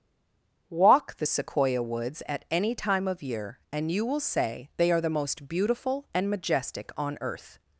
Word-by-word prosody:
Walk 195 - +6
the 150 - 0
Sequoia 130 -5 +1
woods 120 +5 -5
at 145 -1 -4
any 190 +9 +1
time 195 -5 0
of 185 -1 -2
year 120 -3 -6
and 155 +2 -2
you 205 +6 0
will 285 +5 -1
say 125 - -1
they 170 0 +4
are 165 - +3
the 165 - 0
most 145 -2 -2
beautiful 240 +9 -1
and 185 +3 +1
majestic 140 - -2
on 145 0 -3
earth. - - -7
165 Hz, 170 wpm, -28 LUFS, 135-195 Hz, -, Walk